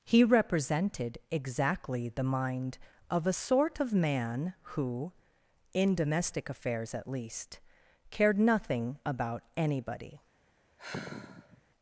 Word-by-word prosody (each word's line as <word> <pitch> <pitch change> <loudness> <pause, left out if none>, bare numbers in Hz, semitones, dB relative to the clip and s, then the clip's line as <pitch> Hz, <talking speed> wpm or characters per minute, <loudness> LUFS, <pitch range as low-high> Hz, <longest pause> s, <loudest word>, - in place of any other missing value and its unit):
He 235 +1 +8
represented 170 - +3
exactly 135 -3 -1
the 125 +4 -4
mind 130 -1 -1 0.3
of 175 0 0
a 185 - +4
sort 280 - +2
of 265 -6 -1
man 145 - +1
who, 135 +2 -4 0.6
in 190 +1 +4
domestic 160 -1 0
affairs 120 -4 -4
at - - -7
least, 125 -4 -7 0.5
cared 210 -1 +4
nothing 150 - +2
about 125 -5 -3
anybody. 135 -8 -3
145 Hz, 100 wpm, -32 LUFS, 125-185 Hz, 0.6 s, He